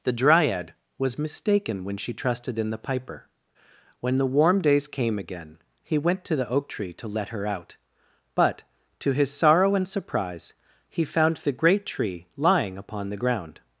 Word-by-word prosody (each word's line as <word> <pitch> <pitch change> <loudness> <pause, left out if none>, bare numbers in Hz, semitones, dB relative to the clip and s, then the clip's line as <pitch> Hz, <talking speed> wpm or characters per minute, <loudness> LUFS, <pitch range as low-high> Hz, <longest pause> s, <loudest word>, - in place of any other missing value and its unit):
The - - +1
Dryad 125 - +4 0.2
was 130 -2 -1
mistaken 155 - -1
when 100 +1 -5
she 105 +4 -5
trusted 120 -2 -3
in 110 -1 -1
the 110 - -4
piper. 130 +2 -6 0.7
When 125 +1 0
the 135 - +2
warm 155 +9 +4
days 145 -2 +4
came 120 -7 -1
again 85 -5 -10 0.3
he 155 - 0
went 175 +5 0
to 160 - 0
the 130 -4 -1
oak 140 +5 -1
tree 95 -4 -6
to 110 - -10
let 105 -1 -4
her 105 -3 -5
out. 100 -5 -5 0.6
But, - - +3 0.4
to 140 - +1
his 140 +1 +1
sorrow 165 +7 +5
and 185 -1 0
surprise, 90 - -4 0.4
he 165 - -1
found 160 +1 +2
the 145 - -1
great 170 +9 +3
tree 90 - -4
lying 140 - +3
upon 100 0 -7
the 105 - -5
ground. 105 -9 -2
130 Hz, 180 wpm, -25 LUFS, 105-155 Hz, 0.7 s, sorrow